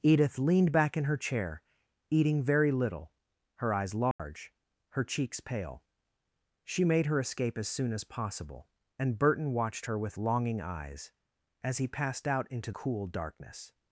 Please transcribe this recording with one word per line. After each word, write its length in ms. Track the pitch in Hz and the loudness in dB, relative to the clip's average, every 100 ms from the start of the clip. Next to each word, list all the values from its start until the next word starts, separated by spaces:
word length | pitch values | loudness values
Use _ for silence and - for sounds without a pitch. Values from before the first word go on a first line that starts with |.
Edith 360 | 151 156 147 - | 6 6 4 2
leaned 320 | 139 185 180 | 4 6 6
back 260 | 160 151 160 | 4 2 0
in 60 | |
her 140 | 143 147 | -2 -2
chair, 440 | - 123 90 76 _ _ _ _ _ | -2 -2 -2 -6 _ _ _ _ _
eating 340 | 156 151 151 | 2 4 2
very 280 | 131 147 151 | 2 4 4
little, 400 | 131 123 82 78 _ _ _ _ | 4 0 -2 -10 _ _ _ _
her 180 | _ 120 | _ -2
eyes 200 | 101 98 | 0 -2
large, 580 | 104 123 - 76 76 - _ _ _ _ | 0 -2 -2 -8 -12 -18 _ _ _ _
her 140 | - | -6
cheeks 360 | 123 - 127 - | -4 -4 -4 -6
pale. 440 | - 120 82 64 _ _ _ _ _ _ _ _ | -6 -6 -6 -10 _ _ _ _ _ _ _ _
She 180 | - - | -8 2
made 220 | 175 165 | 4 4
her 140 | 151 151 | 4 0
escape 380 | 127 - 120 113 | 0 -2 -2 -2
as 100 | 104 | -6
soon 260 | - 123 | -2 -2
as 100 | 107 | -2
possible 640 | - - 107 - 73 64 - _ _ - | -6 -6 -6 -6 -10 -12 -18 _ _ -4
and 180 | 135 107 | -2 4
Burton 340 | 143 151 151 | 4 4 0
watched 360 | 120 113 - - | 0 -2 -4 -4
her 120 | 107 | -2
with 200 | 107 101 | -2 -2
longing 420 | 110 120 120 110 | 0 0 0 -2
eyes 500 | 85 85 71 71 - _ _ _ _ _ | -4 -6 -8 -12 -16 _ _ _ _ _
as 140 | 127 127 | -6 -2
he 100 | 131 | -4
passed 400 | - 135 127 147 | -2 -4 -4 -2
out 220 | 135 - | -2 -2
into 180 | 123 110 | -6 -6
cool 360 | 101 135 113 95 | -6 -4 -4 -4
darkness. 680 | 87 78 _ 57 - - _ _ | -6 -6 _ -16 -16 -18 _ _